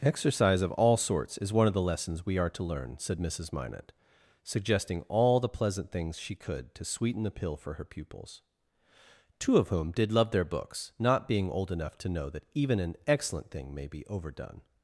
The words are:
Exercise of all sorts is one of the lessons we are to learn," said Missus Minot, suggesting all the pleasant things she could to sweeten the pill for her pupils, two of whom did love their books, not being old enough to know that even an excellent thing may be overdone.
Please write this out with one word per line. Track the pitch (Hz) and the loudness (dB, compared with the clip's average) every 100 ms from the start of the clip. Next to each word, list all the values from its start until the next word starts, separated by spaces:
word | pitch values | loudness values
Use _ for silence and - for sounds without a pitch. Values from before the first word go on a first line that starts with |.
Exercise | 135 - 147 - 101 92 | 2 2 0 4 4 6
of | 92 | 2
all | - 117 117 | 4 4 6
sorts | - 87 - - | 2 0 -2 -6
is | 101 | 0
one | 110 110 | 4 4
of | |
the | 95 | 4
lessons | 90 82 - 82 | 0 0 -4 -4
we | 95 92 | -2 0
are | 87 | 0
to | - | -2
learn," | 87 73 64 64 | -4 -4 -6 -8
said | - 87 | -6 -2
Missus | 85 - 80 | -2 -4 -6
Minot, | - 60 50 - _ _ _ _ _ | -6 -6 -10 -14 _ _ _ _ _
suggesting | - 113 101 98 - 85 - | -6 -4 2 2 2 -6 -2
all | 104 123 123 | 4 6 4
the | 120 | 2
pleasant | - 107 95 82 | 0 -2 -2 -4
things | 90 82 - | -4 -4 -6
she | - - | -10 -10
could | - 71 62 - | -6 -6 -8 -12
to | - | -10
sweeten | - 117 107 | -2 -2 0
the | 107 | -4
pill | - 87 73 | -4 -6 -6
for | - | -8
her | 73 | -10
pupils, | 76 - 76 - - - _ _ _ _ _ _ - - _ _ | -10 -12 -12 -14 -16 -18 _ _ _ _ _ _ -20 -20 _ _
two | - 226 | 4 6
of | 98 | 6
whom | 90 80 | 0 0
did | 87 107 | 0 4
love | 113 113 | 4 4
their | 98 85 | 2 0
books, | 78 - - - _ | -4 -6 -12 -14 _
not | 117 131 - | 2 2 2
being | 104 95 | 0 0
old | 92 92 | -2 -2
enough | 85 78 - | -4 -4 -6
to | 95 | -4
know | 85 71 | -4 -4
that | - _ | -8 _
even | 151 139 107 | -4 0 2
an | 87 82 - | 0 -4 0
excellent | 147 - 80 - | 0 0 -6 -8
thing | 80 67 | -10 -10
may | 71 69 | -10 -10
be | 76 - | -12 -8
overdone. | 101 80 67 50 50 _ _ | -8 -8 -10 -14 -14 _ _